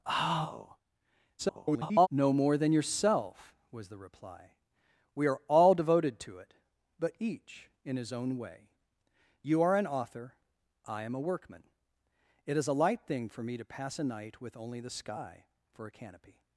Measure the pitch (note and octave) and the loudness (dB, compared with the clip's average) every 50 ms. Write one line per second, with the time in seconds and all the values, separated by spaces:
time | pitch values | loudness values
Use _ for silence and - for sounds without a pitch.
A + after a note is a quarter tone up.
0 | _ - - - - E3 E3 D#3+ D#3 - - - - - - _ _ _ _ _ | _ -2 -2 0 0 0 0 -2 -2 -4 -8 -14 -16 -18 -20 _ _ _ _ _
1 | _ _ _ _ _ _ _ - - - - - - - D3+ A#2+ D#3 D#3+ G#3 E3+ | _ _ _ _ _ _ _ -4 -4 -4 -4 -2 -2 -2 -2 0 -2 2 6 6
2 | F3+ F#3 C#3+ C3+ C#3 C#3 C3+ C#3 C#3 C#3+ D3 C#3+ D#3 D3+ D#3+ D#3 D3+ - - - | 6 6 6 2 4 4 4 4 4 4 2 4 4 4 4 4 2 0 -2 0
3 | - G#3 G#3+ D3 G#2+ F#2 - - - - _ _ _ _ - A#2 G#2 F2+ G#2+ G2 | 2 2 2 2 0 -4 -12 -16 -20 -20 _ _ _ _ -14 -14 -14 -14 -16 -16
4 | G2 F2+ - - - F#2+ F2 F2 F2 F2+ _ _ _ _ _ _ _ _ _ _ | -16 -18 -18 -18 -18 -18 -18 -18 -20 -20 _ _ _ _ _ _ _ _ _ _
5 | _ _ _ C#3 D3 C#3+ C3 - _ - D3 D#3+ F3 F#3+ F#3+ E3+ D#3+ D#3 E3 E3+ | _ _ _ 0 0 0 0 -2 _ 6 8 10 10 10 8 6 4 4 4 4
6 | D#3+ C#3+ A#2 _ - - F#2+ F2+ F#2+ _ _ _ _ _ _ _ _ _ _ _ | 4 0 -4 _ -16 -16 -16 -18 -20 _ _ _ _ _ _ _ _ _ _ _
7 | E3 E3 - _ A3 A#3 D#3+ - _ - - - - _ _ _ _ D3 C3 B2+ | -6 -6 -4 _ -4 -4 -4 -6 _ -20 -20 -20 -20 _ _ _ _ -6 -6 -6
8 | A#2+ G#2 B2 A#2+ B2 B2+ C3 B2 A2+ F#2 D#2+ - G#2+ _ _ _ _ _ _ _ | -6 -6 -8 -6 -4 -4 -6 -6 -8 -12 -14 -18 _ _ _ _ _ _ _ _
9 | _ _ _ _ _ _ _ _ - C#3 D#3 D#3+ E3 F3 G3 G3+ G#3 D#3 C#3+ C3+ | _ _ _ _ _ _ _ _ -2 0 2 2 4 4 2 2 0 -2 -4 -4
10 | A#2+ - - A#2+ A#2 B2+ _ _ _ _ _ _ _ _ _ _ _ - G#2+ G#2+ | -6 -6 -10 -16 -16 -16 _ _ _ _ _ _ _ _ _ _ _ -10 -8 -8
11 | A2 A2+ B2+ C3 C#3+ F3 F#3 - - - F2 E2+ - _ _ _ _ _ _ _ | -6 -6 -6 -6 -4 -6 -6 -6 -8 -18 -20 -20 -20 _ _ _ _ _ _ _
12 | _ _ _ _ _ _ _ _ _ - D3 D3+ C3+ D3+ C#3 C#3 D#3 F#3 A#3+ - | _ _ _ _ _ _ _ _ _ -2 -2 0 0 0 2 4 4 2 2 -2
13 | _ - D3+ B2+ A#2 G#2 - - A#2 A#2 B2 A2+ G#2+ _ - - C3+ C3+ - - | _ -6 -6 -4 -4 -8 -8 -8 -8 -8 -8 -10 -12 _ -12 -10 -10 -8 -6 -4
14 | D#3 C3 A#2 G#2+ G#2+ A2 - - B2+ A2+ - A#2+ A2+ A#2 A#2+ A#2+ A#2 B2 - - | -4 -4 -4 -6 -12 -14 -14 -14 -14 -14 -12 -12 -12 -10 -10 -10 -12 -12 -12 -12
15 | - - G#2+ B2+ C#3 F2 F2 F2 _ _ _ _ _ _ _ - A2+ G#2+ _ - | -10 -10 -10 -10 -10 -14 -16 -20 _ _ _ _ _ _ _ -14 -14 -14 _ -16
16 | B2+ G2+ F2 - _ G2 _ _ _ _ _ | -18 -18 -18 -20 _ -20 _ _ _ _ _